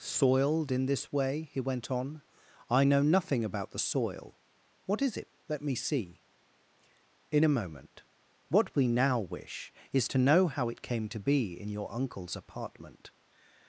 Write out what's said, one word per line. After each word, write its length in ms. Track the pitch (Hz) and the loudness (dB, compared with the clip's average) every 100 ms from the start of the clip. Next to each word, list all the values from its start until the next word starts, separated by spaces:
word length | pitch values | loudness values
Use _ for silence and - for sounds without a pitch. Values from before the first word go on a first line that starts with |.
"Soiled 680 | - - 131 131 139 160 143 | -4 2 4 4 2 0 0
in 160 | 127 131 | -2 0
this 260 | 139 - | -2 -2
way?" 300 | 143 135 147 160 | -2 -2 -2 -6
he 80 | 139 | -4
went 300 | 127 127 - | -2 -4 -2
on. 320 | 127 131 151 _ _ - - - | -4 -4 -8 _ _ -20 -20 0
"I 120 | 127 | 4
know 200 | 139 139 | 6 6
nothing 400 | 143 185 - 127 | 4 2 2 0
about 260 | 110 101 95 | 0 -4 -6
the 80 | - | -4
soil. 600 | - 139 110 87 - _ _ _ _ _ - | -2 0 0 -4 -10 _ _ _ _ _ -4
What 120 | 202 | 0
is 160 | 277 | 0
it? 160 | - - _ - | -2 -10 _ -6
let 140 | 151 | -4
me 140 | 143 | -2
see." 480 | 131 - 139 87 85 _ _ _ _ _ _ _ _ _ _ _ | -2 -2 -2 -4 -12 _ _ _ _ _ _ _ _ _ _ _
"In 140 | 151 | 2
a 40 | 156 | 4
moment. 540 | 135 90 71 69 - _ _ _ _ _ | 2 -2 -8 -16 -20 _ _ _ _ _
What 260 | 175 202 | 2 2
we 120 | 147 123 | 0 2
now 320 | 120 135 123 | 2 2 2
wish, 520 | 92 85 78 - - - - | -2 -8 -10 -12 -14 -18 -2
is 180 | 135 - | -2 0
to 100 | 131 | 2
know 300 | 131 165 185 | 4 4 4
how 220 | 143 120 | 0 -4
it 100 | 117 | -6
came 300 | - 120 110 | -4 -4 -4
to 100 | 107 | -4
be 320 | 113 143 104 | 0 0 0
in 160 | 87 104 | -6 -6
your 240 | 104 98 | -6 -4
uncle's 420 | 113 131 - 90 | -4 -4 -6 -8
apartment. 760 | 95 - 120 117 - 80 62 - _ _ _ _ _ | -10 -10 -8 -8 -10 -18 -18 -20 _ _ _ _ _